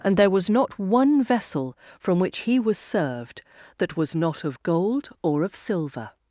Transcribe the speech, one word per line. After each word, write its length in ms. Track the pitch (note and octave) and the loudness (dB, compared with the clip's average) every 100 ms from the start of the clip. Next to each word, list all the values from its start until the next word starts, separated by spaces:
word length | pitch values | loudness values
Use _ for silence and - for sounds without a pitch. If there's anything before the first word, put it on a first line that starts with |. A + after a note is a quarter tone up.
And 140 | G3 G3 | 2 4
there 120 | G3+ | 4
was 200 | F#3+ F3+ | 4 2
not 300 | A3 - - | 2 0 -4
one 440 | F#3+ A#3+ C4+ D4 | 0 4 4 4
vessel 540 | A#3+ A#3+ - D3 C3 - - - | 2 0 0 -6 -6 -10 -20 -6
from 200 | - F3+ | 0 2
which 200 | F#3 - | 0 -2
he 200 | - B3+ | 0 2
was 180 | A3 G#3 | 2 -2
served 640 | - G#3 D3 B2 A#2+ - _ - - - | -2 -2 -2 -4 -10 -18 _ -20 -20 -4
that 200 | F3 - | -4 -2
was 180 | D#3 | -2
not 280 | E3 E3 D3+ | 0 -2 -2
of 180 | D#3 B2 | -6 -4
gold 460 | - E3 G3 C4+ - - | -2 0 0 -2 -6 -4
or 220 | E3 D3 | -2 0
of 120 | F#3 | -2
silver. 560 | - - F#3 D3+ B2+ A2 _ _ | -6 -4 -4 -4 -8 -12 _ _